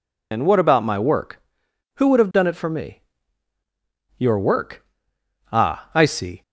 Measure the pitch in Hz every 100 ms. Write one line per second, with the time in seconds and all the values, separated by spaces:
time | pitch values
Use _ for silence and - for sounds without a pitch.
0 | _ _ _ 110 156 202 160 127 110 101
1 | 123 131 - - _ _ _ _ _ -
2 | 269 254 202 196 180 170 165 156 73 -
3 | _ _ _ _ _ _ _ _ _ _
4 | _ _ 123 104 107 226 - - _ _
5 | _ _ _ _ _ 113 92 - - 160
6 | 156 - 90 90 _